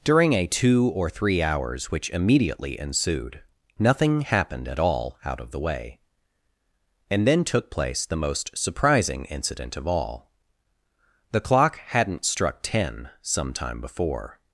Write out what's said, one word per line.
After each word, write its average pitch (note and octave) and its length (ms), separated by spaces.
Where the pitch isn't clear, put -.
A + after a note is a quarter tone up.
During D#3+ 300
a F#2 140
two B2 480
or F2 140
three F#2 340
hours C2+ 480
which D#2+ 180
immediately F2 720
ensued C#2 640
nothing D3+ 440
happened F2 460
at C2 140
all C2 460
out B1+ 140
of A#1+ 120
the D2 80
way, B1+ 400
and G#2 180
then E3+ 160
took - 260
place C2 360
the E2 100
most D2 400
surprising F#2 680
incident C2 500
of C2+ 100
all. B1+ 440
The A2 100
clock C3+ 460
hadn't G2 360
struck - 380
ten B1+ 480
some C2+ 320
time A#1 280
before. B1 600